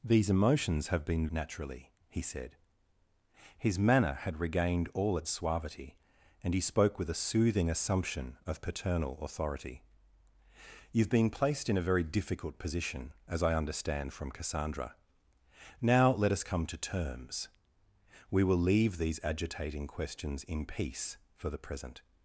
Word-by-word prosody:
"These 110 -4 +5
emotions 95 - +4
have 85 -5 -1
been 80 -1 0
naturally," 70 -4 -7 0.2
he - - -5
said. 60 - -7 1.0
His 100 -5 0
manner 115 - +6
had 75 +4 -6
regained 85 0 +1
all 95 0 +1
its 80 -1 -3
suavity, 80 -2 -3 0.5
and 90 - -1
he 95 - +2
spoke 100 +3 +3
with 90 - -3
a 85 0 -2
soothing 110 -6 +3
assumption 80 -7 -1
of - - -5
paternal 80 -7 -2
authority. 70 -5 -6 1.1
"You've 115 -2 +3
been 115 -2 +5
placed 140 +4 0
in 100 -4 +3
a 90 0 -2
very 90 -1 +4
difficult 80 -2 -4
position, 75 -6 -4 0.2
as 85 0 -1
I 80 -1 +4
understand 75 -2 -2
from - - -8
Cassandra. 75 0 -4 0.8
Now 125 +2 +7
let 105 -5 +3
us 100 0 +1
come 85 -5 -2
to 85 +1 -7
terms; 65 -9 -4 0.8
we 95 0 +4
will 95 -1 +5
leave 95 +2 +4
these 80 0 -1
agitating 75 -2 -4
questions 70 -1 -6
in 75 -2 -5
peace - - -5 0.2
for - - -5
the - - -8
present. 65 -2 -10
85 Hz, 145 wpm, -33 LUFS, 75-100 Hz, 1.1 s, Now